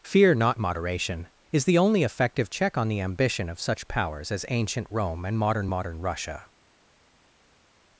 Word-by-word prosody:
Fear, 195 -3 +7
not 115 -1 +3
moderation, 90 -3 -3 0.2
is 150 -4 +2
the 180 -2 +6
only 200 +2 +5
effective 125 -5 0
check 195 - -1
on 115 -3 +1
the 105 -2 -2
ambition 95 0 -1
of 85 - -10
such - - -3
powers 75 -2 -4
as 100 -4 -3
Ancient 115 -2 -2
Rome 95 -6 -3
and 110 +4 -2
Modern 105 -2 0
Modern 90 -3 -5
Russia. 90 -2 -6
105 Hz, 160 wpm, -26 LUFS, 90-125 Hz, 0.2 s, Fear